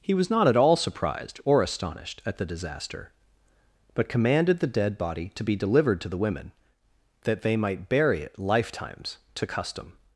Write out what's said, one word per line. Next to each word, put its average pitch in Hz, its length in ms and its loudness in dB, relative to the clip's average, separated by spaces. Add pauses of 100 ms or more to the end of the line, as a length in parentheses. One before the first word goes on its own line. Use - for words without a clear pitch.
He 196 120 0
was 185 180 2
not 220 160 4
at 117 100 6
all 147 180 8
surprised - 680 -4
or 139 160 6
astonished - 640 -6
at 101 120 -4
the 98 80 -4
disaster, 82 640 -10 (840)
but - 160 0
commanded 156 500 2
the 156 80 0
dead 104 300 0
body 85 380 -4
to - 80 -8
be 104 120 2
delivered 104 460 2
to - 80 -8
the 90 80 -4
women, 95 360 -4 (680)
that 110 220 -2
they 113 120 2
might 98 340 -2
bury 123 340 2
it - 160 -14
lifetimes - 800 -4 (160)
to - 100 -4
custom. - 540 -8 (200)